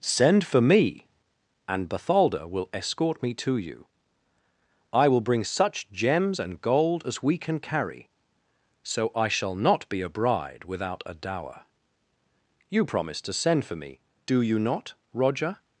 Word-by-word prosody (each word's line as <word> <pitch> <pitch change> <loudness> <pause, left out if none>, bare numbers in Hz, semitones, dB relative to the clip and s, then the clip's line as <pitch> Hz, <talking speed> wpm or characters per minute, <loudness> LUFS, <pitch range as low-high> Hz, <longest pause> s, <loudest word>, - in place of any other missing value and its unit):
"Send 200 +7 +5
for 130 - +4
me, 120 - +5 0.6
and 95 -1 -3
Bathalda 80 0 +2
will 95 +1 -5
escort 165 -1 -2
me 120 -2 -2
to 130 +2 -1
you. 95 -8 -9 1.1
I - - +6
will 125 -3 +5
bring 115 0 +1
such 190 - 0
gems 155 - +1
and 90 -1 -6
gold 160 +7 +2
as 125 -1 -5
we 150 +6 +2
can 160 -1 -4
carry, 150 -3 -5 0.7
so 110 0 -2
I 110 -1 +1
shall 95 -2 -1
not 100 - +2
be 95 - -4
a 90 - -5
bride 115 -2 -2
without 95 0 -7
a 90 - -10
dower. 95 +2 -10 1.0
You - - +3
promise - - -4
to - - -7
send 165 -4 +2
for - - -9
me, 70 -4 -13 0.3
do 130 -1 +2
you 110 -1 +1
not, 115 +4 -3 0.2
Roger?" 135 - 0
120 Hz, 155 wpm, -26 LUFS, 95-150 Hz, 1.1 s, I